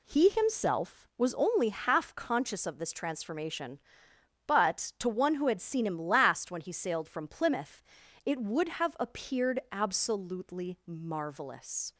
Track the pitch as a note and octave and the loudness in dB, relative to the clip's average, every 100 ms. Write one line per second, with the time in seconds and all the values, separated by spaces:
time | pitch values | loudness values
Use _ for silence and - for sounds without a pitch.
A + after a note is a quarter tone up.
0 | _ C#4+ F#4 A4 A4 - E3+ B2+ F#3 - | _ 6 6 6 2 2 0 0 -2 -10
1 | _ - B3 - E4 A#4 A3+ G3 - D4 | _ 0 0 2 2 4 2 0 2 2
2 | - - - A#3 C4 G3 F3 C#3 D#3+ - | 0 -12 -2 -2 0 -4 -6 -6 -8 -6
3 | E3+ D#3 - D#3 D#3 - C3 C#3+ _ - | -6 -6 -8 -6 -6 -6 -8 -10 _ -20
4 | - _ _ _ - D4 - - - _ | -20 _ _ _ 4 6 6 2 -10 _
5 | A#3+ G#3+ C#4+ D4+ C#4+ G#3 - C4 G#3+ E3 | -2 4 2 4 2 0 -2 0 0 -2
6 | E3 A#3 A3 D#3+ - F3 F3+ E3+ F#3+ E3 | 2 4 6 4 -4 -8 -8 -8 -4 -4
7 | D#3 E3+ D3+ - E4 B3 D#3 - _ - | -4 -8 -8 0 0 0 -4 -18 _ -20
8 | - - - C#4 G3+ A#3+ E4 - E4 - | -20 -6 -2 -2 0 0 0 0 -2 -2
9 | A#3+ - - C4 B3+ B3+ - G3 G#3+ - | -6 -6 -4 0 0 -2 -6 -4 -2 -2
10 | - G#3 F3+ F3+ - F3+ F3+ F3 - E3 | -2 -2 -4 -8 -8 -8 -8 -8 -12 -10
11 | E3 D#3 D3+ C#3+ C#3 C3 - - - | -6 -4 -6 -8 -12 -12 -10 -10 -8